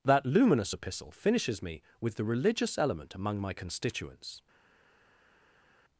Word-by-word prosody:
"That 135 +1 +6
luminous 125 - +5
epistle 95 +1 -8
finishes 195 - 0
me 80 -4 -9 0.2
with 115 -2 -3
the 110 - -3
religious 215 - +1
element 90 - -1
among 105 +1 -3
my 95 -1 -4
constituents. 90 -3 -7
110 Hz, 120 wpm, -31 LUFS, 95-140 Hz, 0.2 s, That